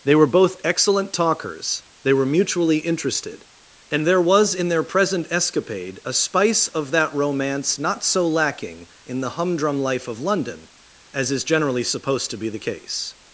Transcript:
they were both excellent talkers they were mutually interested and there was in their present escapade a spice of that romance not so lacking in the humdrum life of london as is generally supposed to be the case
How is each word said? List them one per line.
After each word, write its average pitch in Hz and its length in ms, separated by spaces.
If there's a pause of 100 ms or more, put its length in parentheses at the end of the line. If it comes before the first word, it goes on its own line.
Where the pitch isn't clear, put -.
they 143 120
were 156 120
both 180 360
excellent 190 500
talkers 156 720 (200)
they 135 100
were 135 120
mutually 160 540
interested 156 680 (460)
and 151 140
there 185 160
was 190 340
in 180 140
their 165 140
present 185 460
escapade 104 760
a 127 80
spice 208 560
of 147 220
that 156 220
romance 139 640
not 160 260
so 180 240
lacking 139 600 (180)
in 127 160
the 127 100
humdrum 151 500
life 131 260
of 113 120
london 123 500 (440)
as 135 180
is 131 120
generally 143 400
supposed - 480
to 117 60
be 110 120
the 104 100
case - 580 (180)